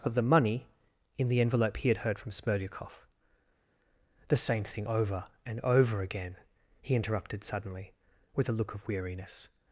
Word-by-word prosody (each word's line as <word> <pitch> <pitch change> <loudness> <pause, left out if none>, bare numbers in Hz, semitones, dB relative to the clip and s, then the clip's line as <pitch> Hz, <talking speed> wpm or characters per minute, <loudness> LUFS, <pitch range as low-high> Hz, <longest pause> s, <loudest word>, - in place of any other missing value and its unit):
Of 115 - -2
the 125 - +3
money 125 -3 +4 0.5
in 130 - +1
the 125 0 +2
envelope 115 -3 +2
he 130 - 0
had 115 - +3
heard 105 -3 -2
from 110 - -11
Smerdyakov. 100 - -4 1.2
"The - - +4
same 110 -3 +7
thing 105 0 -7
over 110 -5 -2 0.2
and 115 -1 -7
over 125 -5 +4
again," 95 -1 -7 0.4
he 130 - -1
interrupted 110 -2 -3
suddenly, 95 -2 -7 0.4
with 135 -2 0
a 115 - -1
look 110 -1 -3
of 100 +2 -13
weariness. 95 -2 -7
110 Hz, 160 wpm, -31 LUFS, 100-120 Hz, 1.2 s, same